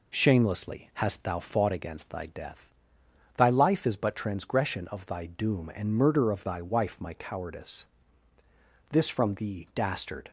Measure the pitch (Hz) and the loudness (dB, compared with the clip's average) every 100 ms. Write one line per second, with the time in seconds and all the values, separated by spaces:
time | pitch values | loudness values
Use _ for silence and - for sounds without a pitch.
0 | _ - 147 127 110 90 - - - - | _ 2 6 6 6 0 -4 -10 -12 -2
1 | 107 - - 87 - 107 104 90 80 78 | 2 2 0 -6 -2 2 2 0 -6 -6
2 | - 82 80 82 73 71 - _ _ _ | -6 -6 -10 -10 -12 -14 -20 _ _ _
3 | _ _ _ - 123 127 156 196 123 101 | _ _ _ 2 4 6 4 4 -2 -2
4 | 107 - 107 98 - 127 135 - 87 101 | -4 -4 -4 -4 0 0 0 -6 -8 -12
5 | 92 87 85 85 110 98 80 - 104 110 | -8 -8 -8 -4 -2 -2 -6 -6 -2 4
6 | 143 151 113 101 101 87 87 113 101 - | 4 4 2 0 -4 -6 -2 -2 -2 -6
7 | 85 82 - 98 87 - - - - _ | -12 -12 -10 -8 -8 -10 -6 -6 -6 _
8 | _ _ _ _ _ _ _ _ _ 151 | _ _ _ _ _ _ _ _ _ 2
9 | 160 - 110 98 107 92 - - 101 92 | 2 2 0 0 -6 -8 -8 -2 -2 -2
10 | - 71 - | -4 -8 -12